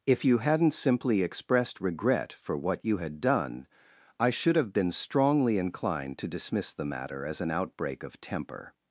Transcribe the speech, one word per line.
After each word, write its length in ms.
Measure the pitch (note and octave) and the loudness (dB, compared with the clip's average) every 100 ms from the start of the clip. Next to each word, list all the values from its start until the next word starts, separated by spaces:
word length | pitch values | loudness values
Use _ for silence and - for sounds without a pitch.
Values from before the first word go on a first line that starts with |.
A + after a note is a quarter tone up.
| - | 2
If 180 | B2 | 2
you 140 | C3+ A#2+ | 4 2
hadn't 340 | C3 D#3 D#3+ | 2 4 4
simply 480 | - C#3 B2 B2+ G#2 | 4 2 2 2 2
expressed 580 | F2 - - B2+ B2 - | 2 -2 2 2 2 -2
regret 540 | F#2 D#2+ B2 A2+ A#1 | -4 0 2 2 -2
for 240 | - - D2+ | -10 -4 -2
what 260 | D#2+ F2+ | 0 -2
you 140 | A2 G2 | 0 -2
had 240 | E2 D2+ | -2 -2
done, 460 | B2 C3 C2+ A#1+ C2 _ _ _ _ - | 0 0 -2 -8 -14 _ _ _ _ 0
I 120 | B2 | 0
should 240 | - E3 | 2 2
have 180 | E3 A2+ | 2 2
been 180 | G#2 F2+ | 0 0
strongly 680 | - - C#3 C#3 D3 B2 G#2 | -2 -2 2 4 4 2 2
inclined 580 | F2+ - G#2 D#2 C2+ C2+ | -2 -4 -4 -4 -6 -8
to 80 | F#2 | -6
dismiss 460 | E2+ - A2 - | -8 -4 -4 -4
the 120 | - | -6
matter 400 | D2 C2 C2+ C#2 | -6 -6 -8 -8
as 140 | D2 D#2 | -8 -4
an 120 | E2 | -2
outbreak 500 | E2 F#2 - D2+ C2+ | -2 -4 -4 -6 -6
of 180 | C#2 - | -12 -14
temper. 540 | - F2 C#2 G1+ G1+ _ _ | -8 -6 -6 -12 -14 _ _